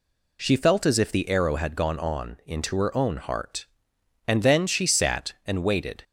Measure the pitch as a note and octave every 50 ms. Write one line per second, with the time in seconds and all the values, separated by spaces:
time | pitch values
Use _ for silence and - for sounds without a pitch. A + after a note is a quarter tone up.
0 | _ _ _ _ _ _ _ - - - C3+ B2+ - E3 E3 G3+ - D#3+ A#2 A2+
1 | G#2 - - F#2+ - - F#2+ F#2+ F2+ D#2 D2+ D2+ E2 D#2 D#2 - E2 D#2+ E2 C#2+
2 | D#2+ D#2+ D#2 C#2 B1 A#1+ A#1 - _ - D#2+ D#2 D#2 - F#2+ G2 G2+ - - C3
3 | C#3 A2+ D#2+ C#2 - - B1 A1+ - _ - - - _ _ _ _ _ _ _
4 | _ _ _ _ _ - A2+ A2+ G2+ C3 C#3+ D#3+ F3+ E3 - - F#3+ - - -
5 | E2 C#2 B1 B1+ - - - _ _ - G2 F#2 E2+ G#2 G#2 F2+ D#2+ B1 - -
6 | - _